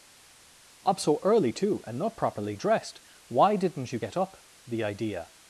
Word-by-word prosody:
Up 195 0 +4
so 155 -6 +2
early, 210 +3 +5
too, 200 +1 -1
and 110 +2 -8
not 225 +2 -3
properly 105 0 -2
dressed! 100 - 0 0.3
Why 210 - +6
didn't 160 - -2
you 120 - -4
get 145 - -7
up? 190 +1 -3 0.2
The 115 -1 -3
idea!" 105 0 -5
155 Hz, 165 wpm, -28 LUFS, -, 0.3 s, Why